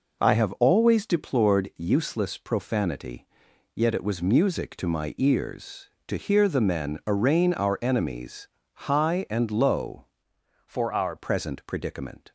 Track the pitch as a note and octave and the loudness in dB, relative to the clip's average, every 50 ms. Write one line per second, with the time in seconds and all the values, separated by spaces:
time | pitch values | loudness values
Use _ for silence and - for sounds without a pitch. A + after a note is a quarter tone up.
0 | _ _ _ _ A2+ A#2 A2 A2+ A2+ F#2 - _ A#2+ C3 E3+ A3 A3+ A#3 A#3 A3 | _ _ _ _ 2 2 4 4 2 0 2 _ 4 4 4 4 4 4 4 2
1 | G3+ - F3 D3+ - - - B2 A2 G#2 G2+ G2 F#2+ - _ - E2+ F2 A#2+ D#3+ | 2 -2 -2 -2 -2 -2 2 4 4 6 4 4 2 -2 _ -8 0 0 2 0
2 | D3 - - A2+ G2+ F2+ - - _ - A#2 G2+ - - A2 G#2+ G2+ F2+ D2 - | 0 -2 -4 -4 -4 -4 -4 -12 _ -4 -4 -4 -2 -2 -2 -2 0 -2 -4 -4
3 | - B1+ A#1+ A#1+ _ _ _ _ _ _ _ _ _ _ _ - A2+ A#2 G#2+ F#2+ | -8 -10 -10 -12 _ _ _ _ _ _ _ _ _ _ _ 0 0 0 0 0
4 | D#2+ G#2 G2 F2 F2 F#2 A2+ D3 G3 G3+ E3+ - D2 - - - - F2 E2 D#2 | -2 -4 -4 0 2 4 4 4 4 2 0 -4 -6 -6 -6 -4 -2 -2 0 -2
5 | D#2 D2+ - - C3 C#3+ C3 F2+ B1 A1 G1+ G1+ - - - - - _ _ _ | -2 -4 -2 0 2 2 2 2 0 -4 -8 -12 -14 -16 -18 -20 -20 _ _ _
6 | _ - G2+ F2 - - G3+ G#3 G#3 G3 D3 C3+ A2 G2 F2 D#2+ D2 C#2+ D2+ D2 | _ -6 -6 -6 -2 0 2 2 2 2 2 2 2 2 2 0 -2 -4 -4 -4
7 | _ A2 G#2 G2+ G#2+ C3+ D#3 E3+ F3+ F3+ F3 - G2+ G2+ G2+ - - B2+ B2+ A#2 | _ -2 0 2 2 2 4 4 2 2 2 2 0 0 0 0 0 0 0 0
8 | F2 C#2 A#1+ A#1+ B1 - - - - _ _ _ _ _ _ - - - C#3 D3 | 0 -2 -4 -6 -10 -12 -14 -18 -20 _ _ _ _ _ _ -14 -4 0 0 2
9 | D#3 D#3+ F3 F#3 - _ G#2+ A#2 A#2+ G#2 G#2+ A2 C3 C3+ F#2+ C#2+ B1 A1+ G1+ - | 2 0 0 -2 -4 _ -2 -2 0 0 0 2 2 2 2 0 -2 -6 -10 -14
10 | - _ _ _ _ _ _ _ _ _ _ _ _ _ - C3 A#2 G#2+ G#2 G#2 | -18 _ _ _ _ _ _ _ _ _ _ _ _ _ -4 -4 -4 -2 0 -2
11 | F#2+ F2+ E2+ - - - G#2+ F#2 - D#2 C#2 - _ - - E2 - D#2+ - - | -2 -2 -4 -8 -4 -2 -2 -2 -2 -4 -8 -8 _ -8 -6 -4 -6 -6 -6 -6
12 | C#2 B1 - - _ - | -10 -10 -10 -16 _ -20